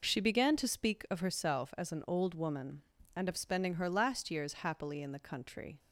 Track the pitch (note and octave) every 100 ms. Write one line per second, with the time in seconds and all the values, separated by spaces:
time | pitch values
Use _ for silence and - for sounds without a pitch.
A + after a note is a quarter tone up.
0 | - A3 G#3 A3 C4+ D4+ B3 - A3 G#3
1 | - F3+ F#3 - E3 C3+ C3 - F3 D#3
2 | - F3+ F#3 E3 D#3+ C#3+ C3+ C#3+ _ _
3 | - - F#3 - - F#3 F#3 E3+ F3+ F#3+
4 | B3 B3+ - D#3+ D3 - F3 D#3 D3 D3
5 | C#3+ C#3 - C#3 B2 - - D3+ _